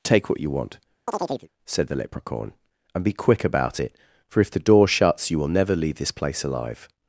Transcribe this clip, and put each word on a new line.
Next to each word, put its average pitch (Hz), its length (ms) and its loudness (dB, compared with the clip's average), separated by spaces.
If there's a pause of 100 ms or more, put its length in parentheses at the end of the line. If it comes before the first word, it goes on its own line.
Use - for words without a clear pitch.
"Take 110 260 2
what - 100 -2
you 76 100 -6
want," 67 300 -8 (880)
said - 220 -2
the 71 80 -6
Leprechaun, - 580 -8 (400)
"and 92 100 -4
be 104 80 -2
quick - 320 2
about 71 380 -2
it; - 160 -8 (320)
for - 120 2
if 101 100 2
the 87 100 -4
door 104 260 8
shuts - 420 2
you 80 100 -2
will 73 100 -2
never 95 260 0
leave 80 240 -4
this 73 140 -6
place - 320 -6
alive." 60 440 -8 (200)